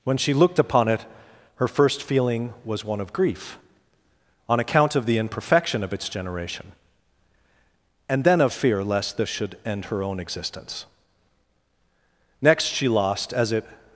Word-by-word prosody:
When 130 0 0
she 145 - +1
looked 175 +4 +4
upon 125 -6 +4
it, 110 0 0 0.5
her 125 - 0
first 140 +1 +3
feeling 120 -4 -1
was 110 -1 -5
one 105 -1 -4
of 95 - -10
grief, - - -2 0.9
on 120 0 +3
account 150 +5 +3
of 135 -5 +1
the 115 -1 +2
imperfection 110 +5 +1
of 95 - -6
its 100 - -5
generation, 90 -3 -8 1.4
and 135 0 0
then 175 -2 +6
of 135 -4 +4
fear 110 -8 +1
lest 100 0 -2
this 115 - -1
should 100 -4 -5
end 100 -4 -6
her 105 -3 -4
own 95 -1 -5
existence. 85 -1 -8 1.6
Next 155 +2 +6
she 155 -3 0
lost, 100 -3 0
as 120 -2 0
it 110 -1 -1
115 Hz, 155 wpm, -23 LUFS, 100-135 Hz, 1.6 s, then